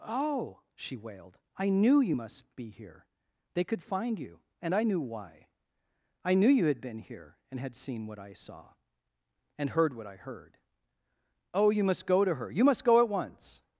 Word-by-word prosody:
"Oh," 270 Hz, +3 st, -4 dB
she 130 Hz, -, -9 dB
wailed, 100 Hz, -5 st, -16 dB, 0.2 s
"I 195 Hz, +1 st, -1 dB
knew 225 Hz, +9 st, +5 dB
you 255 Hz, -, +1 dB
must 115 Hz, -3 st, -7 dB
be 120 Hz, -4 st, -11 dB
here. 105 Hz, -6 st, -19 dB, 0.5 s
They 175 Hz, -, 0 dB
could 225 Hz, +4 st, -5 dB
find 225 Hz, +2 st, -4 dB
you, 85 Hz, -1 st, -13 dB, 0.2 s
and 170 Hz, +1 st, -3 dB
I 215 Hz, +3 st, +2 dB
knew 200 Hz, -6 st, +1 dB
why. 105 Hz, -, -11 dB, 0.8 s
I 185 Hz, -, +2 dB
knew 195 Hz, +5 st, +5 dB
you 265 Hz, -, +5 dB
had 145 Hz, -5 st, 0 dB
been 120 Hz, -3 st, -10 dB
here, 105 Hz, -6 st, -16 dB
and 130 Hz, -1 st, -8 dB
had 130 Hz, -1 st, -8 dB
seen 120 Hz, -3 st, -8 dB
what 105 Hz, -1 st, -12 dB
I 100 Hz, 0 st, -15 dB
saw, -, -, -17 dB, 0.8 s
and 145 Hz, -2 st, -3 dB
heard 160 Hz, -4 st, +2 dB
what 110 Hz, -2 st, -12 dB
I 100 Hz, -1 st, -14 dB
heard. 95 Hz, -, -15 dB, 1.0 s
Oh, 210 Hz, +2 st, +5 dB
you 210 Hz, -1 st, +1 dB
must 190 Hz, -2 st, 0 dB
go 185 Hz, +2 st, +4 dB
to 185 Hz, -3 st, +1 dB
her 130 Hz, -, -8 dB
you 230 Hz, -, +1 dB
must 270 Hz, -2 st, +4 dB
go 235 Hz, -1 st, +7 dB
at 240 Hz, -, +4 dB
once!" 200 Hz, -3 st, -7 dB
170 Hz, 195 wpm, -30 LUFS, -, 1.0 s, go